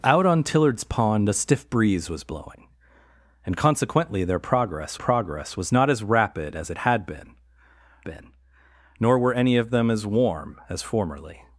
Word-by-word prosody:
Out 185 - +5
on 170 -4 +4
Tillard's 145 -5 +2
Pond 105 -2 0
a - - +2
stiff 145 +6 0
breeze 105 -8 +1
was 80 -4 -8
blowing, - - -15 0.8
and 90 - -3
consequently 150 - +1
their 90 0 -1
progress 95 -13 -2
progress 95 -13 -3
was 90 -2 -5
not 130 +3 +5
as 135 -7 +1
rapid 105 -9 0
as - - -8
it - - -9
had 120 -6 +1
been - - -15 0.7
been, 60 - -16 0.7
nor 120 +3 +4
were 125 0 +2
any 125 0 +3
of 120 0 0
them 115 -2 +2
as 110 -2 -2
warm 105 - -1
as - - -6
formerly. - - -6
115 Hz, 165 wpm, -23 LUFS, 95-125 Hz, 0.8 s, Out